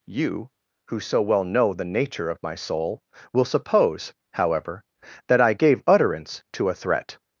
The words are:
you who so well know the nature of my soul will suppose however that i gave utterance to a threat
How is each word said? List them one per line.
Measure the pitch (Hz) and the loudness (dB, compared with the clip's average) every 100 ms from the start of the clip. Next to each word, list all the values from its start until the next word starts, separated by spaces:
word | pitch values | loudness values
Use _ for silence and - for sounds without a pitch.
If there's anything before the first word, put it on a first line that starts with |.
you | - 117 147 87 117 _ _ _ - | -10 -4 -4 -4 -10 _ _ _ -10
who | 113 | -8
so | - 123 | -2 -2
well | 104 104 | 2 0
know | 90 110 113 | 2 2 2
the | 90 | 0
nature | 87 101 139 - 82 | -4 -2 -4 -4 -6
of | 85 | -6
my | 82 | -8
soul | 80 - 80 82 107 _ - - | -10 -6 -4 -4 -6 _ -20 -4
will | 123 | 0
suppose | 123 143 - 214 104 78 - _ _ | 0 -2 2 2 2 -2 -14 _ _
however | - 87 80 80 92 _ _ - - - | -2 0 0 -4 -14 _ _ -20 -20 0
that | 123 | 4
i | 117 | 4
gave | 104 156 131 - | 4 4 4 4
utterance | 196 120 80 78 - _ | 4 4 -2 -10 -18 _
to | - 95 | -4 -2
a | |
threat | 87 92 78 - - _ _ | -2 -2 -2 -2 -20 _ _